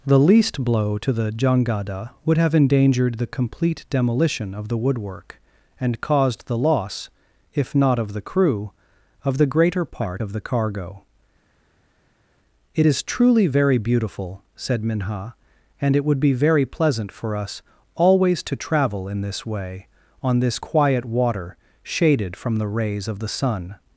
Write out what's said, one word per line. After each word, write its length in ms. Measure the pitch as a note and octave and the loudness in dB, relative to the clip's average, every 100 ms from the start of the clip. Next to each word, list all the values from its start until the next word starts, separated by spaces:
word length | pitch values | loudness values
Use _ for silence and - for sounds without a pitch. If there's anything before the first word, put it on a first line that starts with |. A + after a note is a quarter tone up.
The 140 | C3 C3+ | 4 4
least 440 | D3+ A3+ G#3+ - | 8 6 4 -2
blow 340 | A#2 A2+ G#2 G#2 | 0 0 0 -2
to 160 | - | -2
the 180 | A2+ A2 | -2 -2
jangada 760 | A2 C3 B2+ A#2+ G#2 G2 F#2+ A2+ - | 0 2 2 2 -2 -4 -8 -10 -6
would 140 | D#3 D#3+ | 0 2
have 160 | E3 | 4
endangered 640 | D#3 C#3 C#3 C3+ B2 B2 A2+ | 4 4 6 4 4 0 -2
the 80 | A#2 | -6
complete 580 | - A#2+ - E3+ D#3+ - | -4 -6 -2 -4 -4 -4
demolition 640 | C3 A#2+ A#2+ D#3+ - G2+ | -2 0 0 0 -2 -6
of 120 | G2+ G#2 | -8 -6
the 100 | A#2 | -2
woodwork, 640 | B2+ B2 G2+ F2+ _ - _ _ _ _ | -2 -2 -6 -12 _ -20 _ _ _ _
and 220 | B2+ A#2 | -4 -4
caused 460 | - C#3+ C3+ A#2 - | 0 2 2 -2 -6
the 100 | A#2 | -2
loss, 540 | C#3+ C3+ G2 - - _ _ _ _ | 0 0 -2 -12 -16 _ _ _ _
if 220 | - C3 | -6 0
not 240 | C#3+ C3+ A#2+ | 2 2 0
of 140 | G#2+ | -2
the 80 | G#2 | -6
crew, 500 | - F#3 F3+ G#2+ G#2 _ _ _ _ _ | -4 0 2 0 -6 _ _ _ _ _
of 140 | C#3 C3+ | -4 2
the 80 | |
greater 400 | C#3+ D3+ E3+ F3+ | 2 4 2 0
part 380 | E3+ - G2 F#2 | -6 -6 -6 -4
of 100 | G#2+ | -6
the 100 | G#2 | -6
cargo. 640 | - A#2+ A2 G2 F2 G2 _ _ _ _ _ _ _ _ _ _ _ _ _ _ _ _ _ - | -4 -2 -2 -4 -10 -14 _ _ _ _ _ _ _ _ _ _ _ _ _ _ _ _ _ 2
"It 100 | |
is 160 | D#3 C#3 | 2 2
truly 460 | - - A#3+ A3+ F#3 | -4 2 4 4 4
very 320 | C3 C#3+ B2+ | 2 2 2
beautiful," 640 | G#2+ A#2+ G#2+ - F2+ F#2+ _ | 2 0 0 -6 -10 -10 _
said 300 | - - A#2 | -12 -4 -2
Minha, 480 | A2 G#2+ F#2 G#2 G#2 - _ _ _ _ | -2 -2 -4 -6 -8 -14 _ _ _ _
"and 160 | C#3+ C#3 | 0 2
it 80 | |
would 160 | D3 C#3 | 2 2
be 120 | C#3+ | 2
very 340 | B2+ D3+ D#3 C3 | 2 2 2 0
pleasant 440 | - D#3+ A2+ G2+ | 0 0 0 -6
for 240 | - A2 | -8 -6
us 280 | G#2 G2+ - _ _ _ | -4 -6 -12 _ _ _
always 480 | - F3+ F#3+ F#3 F3+ | 2 4 4 2 0
to 120 | - | -4
travel 540 | C3+ - D#3 C3 G2 F#2+ | -8 -2 0 0 -2 -4
in 140 | G2+ | -4
this 240 | G2+ - A2+ | -4 -6 -6
way, 400 | G#2+ F#2 F#2+ - _ _ _ | -6 -6 -10 -16 _ _ _
on 160 | C3 B2 | 0 2
this 200 | B2 - | 0 -2
quiet 500 | - D#3 C#3+ B2+ A#2+ | -2 2 2 0 -2
water, 500 | A#2 B2 G#2 F2 - _ _ | 0 0 -2 -8 -14 _ _
shaded 520 | - - E3 C3+ F#2+ - | -10 0 2 2 -2 -6
from 220 | A#2 A2 | -4 -2
the 100 | G#2+ | -2
rays 380 | A2 G#2+ G#2 G2 | -2 -2 -4 -6
of 140 | G2+ | -6
the 100 | A2 | -6
sun." 460 | - C3+ G2+ F2+ G2+ _ | -2 -2 -2 -6 -14 _